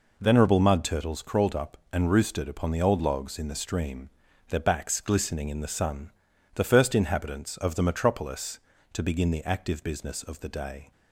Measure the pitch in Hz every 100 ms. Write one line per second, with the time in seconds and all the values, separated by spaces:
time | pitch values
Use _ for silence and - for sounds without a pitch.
0 | _ _ 98 120 110 95 98 92 - 80
1 | 80 78 - 107 98 78 69 - _ 87
2 | 87 104 107 87 71 73 82 82 92 98
3 | 78 67 67 - 76 76 - 92 76 65
4 | 67 _ _ _ _ 82 98 80 - -
5 | - 101 - 80 73 73 73 - 80 71
6 | 78 _ _ _ _ - - 123 131 113
7 | 92 92 - 71 76 - 90 80 87 -
8 | 120 - 71 67 - - _ _ _ -
9 | 85 85 87 80 76 90 - 78 82 73
10 | 73 - - 71 71 78 69 69 73 _
11 | _